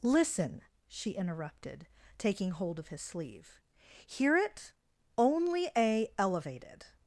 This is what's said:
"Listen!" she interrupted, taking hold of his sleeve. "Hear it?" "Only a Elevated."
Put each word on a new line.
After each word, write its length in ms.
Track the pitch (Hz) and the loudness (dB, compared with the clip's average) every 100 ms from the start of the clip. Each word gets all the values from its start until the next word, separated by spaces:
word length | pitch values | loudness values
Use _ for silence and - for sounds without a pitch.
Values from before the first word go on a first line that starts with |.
"Listen!" 580 | 233 294 320 - 156 - - _ _ | 4 4 4 0 -4 -6 -16 _ _
she 240 | - 220 | -8 -6
interrupted, 760 | - 175 160 151 - - 143 165 - - - | -2 -4 -4 -8 -10 -14 -14 -16 -20 -20 -2
taking 340 | 214 196 185 | -2 0 -2
hold 260 | 165 180 165 | -2 -4 -4
of 100 | 156 | -10
his 140 | 147 | -12
sleeve. 580 | - 175 143 95 - - _ _ - - - | -8 -8 -8 -12 -20 -20 _ _ -20 -20 -18
"Hear 300 | - 269 330 | 0 4 4
it?" 360 | 415 - - _ _ _ _ - | 2 -4 -20 _ _ _ _ 4
"Only 520 | 240 320 349 349 359 233 | 4 4 2 0 0 2
a 360 | 226 220 220 - | 4 2 0 0
Elevated." 680 | 196 180 147 127 - - - _ | 0 0 -4 -12 -16 -20 -20 _